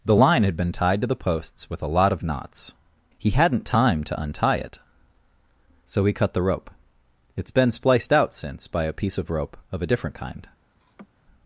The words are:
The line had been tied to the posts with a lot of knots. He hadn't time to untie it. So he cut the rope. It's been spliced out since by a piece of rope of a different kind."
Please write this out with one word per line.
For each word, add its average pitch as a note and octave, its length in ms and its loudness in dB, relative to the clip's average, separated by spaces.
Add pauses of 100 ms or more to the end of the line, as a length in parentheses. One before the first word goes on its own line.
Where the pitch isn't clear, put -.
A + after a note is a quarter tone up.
The G#2+ 120 4
line B2+ 320 6
had F#2+ 100 0
been F2 160 -2
tied F#2+ 300 0
to A2+ 60 -2
the B2+ 100 -2
posts - 520 -4
with - 140 -8
a D2+ 40 -4
lot F2+ 260 2
of F2 100 -4
knots. - 500 -6 (440)
He G#2+ 140 0
hadn't C#3 340 2
time A2 400 2
to - 160 -6
untie D#2+ 360 -2
it. - 220 -10 (1040)
So G2 200 0
he G#2 80 4
cut - 200 0
the F2+ 100 0
rope. F#2 280 -2 (640)
It's - 160 -8
been B2+ 200 4
spliced B2+ 420 2
out D3 200 2
since - 360 -6
by E2 160 -2
a D#2 80 -2
piece - 240 -2
of E2+ 140 -4
rope D#2 260 -4 (160)
of E2+ 100 -4
a E2+ 40 -4
different E2 280 -2
kind." - 320 -12 (1000)